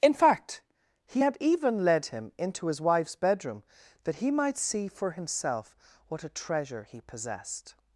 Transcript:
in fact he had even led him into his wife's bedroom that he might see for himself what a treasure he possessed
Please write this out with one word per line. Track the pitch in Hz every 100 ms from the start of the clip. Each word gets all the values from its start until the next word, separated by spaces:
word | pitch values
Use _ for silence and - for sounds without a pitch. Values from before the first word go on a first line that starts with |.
in | 285
fact | 277 320 220 - - _ _ _ _
he | _ 254
had | 277 -
even | 302 339 285 220
led | 180 160 -
him | 113 110 -
into | 180 - 165
his | 147
wife's | 160 170 160
bedroom | - 180 202 135 104 _ _ - _
that | - 156
he | 254
might | 294 285 269
see | - 208 202
for | - 190
himself | 175 165 - 151 117 - _ - _ _
what | 160
a | 156
treasure | - - 160 135 117
he | 104 117
possessed | - 117 117 98 - - - _ _